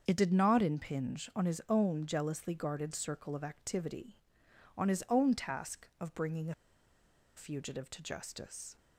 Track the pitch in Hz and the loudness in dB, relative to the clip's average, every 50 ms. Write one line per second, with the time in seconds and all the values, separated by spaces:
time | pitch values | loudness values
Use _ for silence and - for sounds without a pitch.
0 | _ - 185 175 202 175 180 190 190 208 226 240 208 156 151 147 - - 147 135 | _ 2 4 4 6 6 6 6 8 8 6 6 6 4 2 0 -2 -4 -2 -2
1 | 131 123 131 135 - - _ - 180 175 160 160 - - 220 220 214 190 160 151 | -2 -2 -4 -6 -8 -6 _ 0 0 0 0 -2 0 2 4 4 4 2 2 -2
2 | 156 156 - 151 151 151 160 - - - 170 160 - 151 147 151 151 156 156 - | -2 -2 -2 0 0 -2 -4 -4 -4 -6 -6 -2 -2 -4 -2 -2 -4 -4 -4 -6
3 | - - 147 - - 147 147 143 147 147 - _ _ - - 190 165 151 - - | -6 -6 -6 -6 -6 -8 -6 -6 -6 -8 -10 _ _ -4 -4 -2 -2 -4 -6 -8
4 | - - - _ _ _ _ _ _ _ _ - - - _ - 190 196 190 180 | -10 -14 -20 _ _ _ _ _ _ _ _ -20 -20 -16 _ -2 2 2 2 0
5 | - - 240 254 277 277 240 - - - 135 135 - - - - - - _ _ | 2 4 4 6 6 6 4 2 0 -6 -6 -6 -6 -10 -12 -14 -16 -20 _ _
6 | 170 160 _ - 160 156 160 160 160 160 160 _ _ _ _ _ _ _ _ _ | -10 -8 _ -4 -2 -2 -2 -4 -4 -4 -6 _ _ _ _ _ _ _ _ _
7 | _ _ _ _ _ _ _ - - - 151 139 - - 131 131 131 - - - | _ _ _ _ _ _ _ -18 -10 -6 -6 -6 -6 -6 -8 -8 -10 -10 -14 -14
8 | 156 - - - - - - - - - - - - - - _ _ _ _ | -8 -8 -8 -8 -8 -12 -12 -12 -12 -12 -12 -14 -14 -14 -16 _ _ _ _